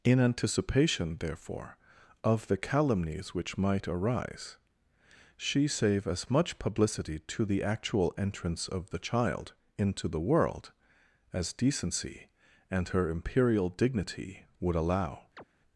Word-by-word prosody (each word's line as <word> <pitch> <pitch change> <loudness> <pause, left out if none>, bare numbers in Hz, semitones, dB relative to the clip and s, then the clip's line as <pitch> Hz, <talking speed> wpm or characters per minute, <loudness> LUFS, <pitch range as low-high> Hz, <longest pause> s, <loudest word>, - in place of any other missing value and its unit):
In 125 +1 +7
anticipation, 120 - +3
therefore, - - -8 0.5
of 110 0 +2
the 100 - +2
calumnies 95 - 0
which - - -4
might 95 0 +1
arise, 95 +9 -3 0.8
she 140 +1 +2
save 105 -8 +2
as 90 +8 -3
much 160 +7 +3
publicity 105 -7 0
to 115 - -3
the 100 -1 0
actual 100 -2 0
entrance 100 -4 -3
of 95 0 -6
the - - -6
child 120 -5 -1 0.2
into 100 -2 0
the - - -3
world - - +2 0.6
as 90 -1 -2
decency 120 -6 -1 0.4
and 95 -1 -1
her 90 -2 +2
Imperial 105 +4 +2
dignity 95 -2 -2
would 90 -1 0
allow. 85 -1 -1
100 Hz, 120 wpm, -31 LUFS, 90-120 Hz, 0.8 s, In